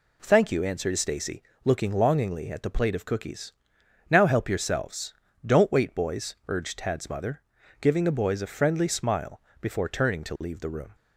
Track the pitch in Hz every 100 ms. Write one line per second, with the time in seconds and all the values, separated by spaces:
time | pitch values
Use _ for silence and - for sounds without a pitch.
0 | _ _ - 208 220 82 92 95 98 92
1 | - 76 - - _ _ 127 127 104 98
2 | 120 156 104 85 - - - - 113 90
3 | - 113 - - - _ _ _ _ _
4 | _ 165 190 131 - 95 - 92 - -
5 | - _ _ _ 117 131 202 139 110 -
6 | 82 92 - - - 95 80 - - 80
7 | - 71 98 143 _ _ _ _ 147 160
8 | 175 135 101 98 101 - 147 160 170 -
9 | 117 95 - - _ _ 113 - 87 -
10 | 131 87 76 73 85 80 80 78 69 _
11 | _